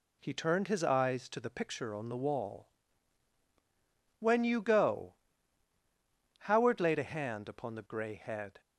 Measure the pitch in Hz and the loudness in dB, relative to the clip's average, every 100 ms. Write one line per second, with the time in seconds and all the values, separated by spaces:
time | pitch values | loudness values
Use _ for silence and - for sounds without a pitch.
0 | _ _ - 135 165 180 196 196 131 131 | _ _ -8 -2 0 0 0 0 2 2
1 | 131 127 - - 113 - 233 - 120 104 | 2 -2 -6 -10 -10 -8 -8 -6 -6 -6
2 | 113 123 143 139 101 107 - _ _ _ | -6 -4 -2 -2 -4 -10 -18 _ _ _
3 | _ _ _ _ _ _ _ _ _ _ | _ _ _ _ _ _ _ _ _ _
4 | _ _ 220 240 233 240 208 214 147 104 | _ _ 2 4 4 0 4 4 4 0
5 | 90 _ _ _ _ _ _ _ _ _ | -8 _ _ _ _ _ _ _ _ _
6 | _ _ _ _ - 220 240 233 165 151 | _ _ _ _ 2 4 4 4 2 2
7 | 127 156 135 104 104 - 117 110 101 113 | -2 -4 -4 -6 -8 -10 -8 -10 -8 -6
8 | 110 107 - 107 101 - _ | -6 -8 -8 -6 -8 -12 _